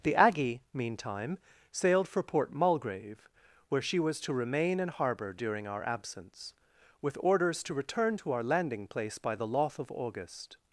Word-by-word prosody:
The 155 -3 +3
Aggie 130 - +6
meantime 115 - -5 0.3
sailed 185 0 +4
for 190 +2 -1
Port 155 - 0
Mulgrave, 115 - 0 0.4
where 140 -2 +1
she 180 - +1
was 155 -2 +1
to 150 - -3
remain 145 +9 +1
in 185 - 0
harbour 125 - -2
during 105 +1 -4
our 100 +1 -5
absence, 120 0 -7 0.5
with 145 -1 -3
orders 175 -2 +4
to 170 - -5
return 225 +10 0
to - - -5
our 120 - 0
landing 125 - 0
place 105 +2 -5
by 115 - -2
the 115 0 -4
loth 145 +5 +1
of 150 -5 -7
August. 120 -4 -8
140 Hz, 170 wpm, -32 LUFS, 115-175 Hz, 0.5 s, Aggie